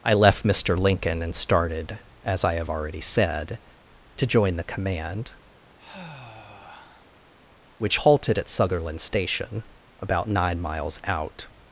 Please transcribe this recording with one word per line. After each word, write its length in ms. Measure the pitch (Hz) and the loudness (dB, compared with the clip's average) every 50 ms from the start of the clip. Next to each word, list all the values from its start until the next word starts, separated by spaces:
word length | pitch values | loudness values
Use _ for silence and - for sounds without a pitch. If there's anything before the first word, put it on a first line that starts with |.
| - | 4
I 120 | 120 107 | 4 6
left 280 | 101 104 101 95 - - | 8 8 8 6 6 2
Mister 320 | 104 92 - - - 90 | 4 4 4 4 2 2
Lincoln 460 | 90 92 98 95 90 - 85 82 82 | 4 4 2 2 2 -2 -4 -2 -2
and 140 | 85 82 80 | -4 -2 -2
started, 640 | - - - 101 85 85 82 80 80 80 78 104 107 - - - - | -2 2 4 4 2 2 0 -4 -6 -8 -8 -12 -14 -14 -20 -20 -10
as 220 | - 110 95 90 - | -4 -4 -2 0 0
I 100 | 87 85 | 0 0
have 160 | 85 82 76 | -2 -4 -4
already 300 | 80 80 76 76 87 82 | -4 -6 -6 -6 -6 -2
said, 580 | - - - 117 104 85 76 78 78 - 117 - - - - - - - - - - - - | 0 2 2 2 2 2 0 -6 -6 -8 -10 -14 -14 -20 -20 -20 -20 -20 -20 -20 -20 -18 -4
to 100 | - 139 | -4 -2
join 280 | 120 - 117 101 95 87 | 2 4 4 4 4 0
the 100 | 85 82 | -2 -6
command, 680 | - - - 95 95 92 80 80 82 90 104 135 - - - - - - - - - - - - - - 196 175 160 147 131 123 117 110 113 107 - - - - - - - - - - - - - - - - - - - - - - - - - - | -6 -6 -4 -4 -4 -4 -4 -6 -6 -6 -8 -8 -10 -14 -20 -20 -20 -20 -20 -20 -20 -20 -20 -20 -18 -16 -14 -14 -14 -14 -16 -18 -18 -18 -20 -20 -20 -20 -20 -20 -20 -20 -20 -20 -20 -20 -20 -20 -20 -20 -20 -20 -20 -20 -20 -20 -20 -20 -20 -20 -20 -8
which 220 | _ 110 98 - | _ -2 0 0
halted 420 | - - 151 147 135 - - 107 98 | 2 6 4 6 6 4 0 0 0
at 100 | - - | 0 0
Sutherland 520 | - - 110 92 92 85 82 80 80 82 | 2 2 2 2 0 -2 -4 -6 -4 -2
Station, 640 | - - - 104 90 - - - - - - 110 - - - - - - _ - | -2 0 0 0 -2 -2 -4 -4 -6 -6 -8 -10 -10 -10 -20 -20 -20 -20 _ -10
about 300 | - 101 95 87 87 | -4 -2 -2 -2 0
nine 340 | 107 104 95 87 90 87 85 | 0 0 0 0 0 -2 -2
miles 380 | 82 78 78 78 73 82 - - - | -4 -6 -6 -4 -4 -4 -6 -4 -4
out. 420 | - 92 78 78 - - - - - - - - - | -4 -4 -4 -4 -8 -8 -10 -10 -10 -12 -20 -20 -20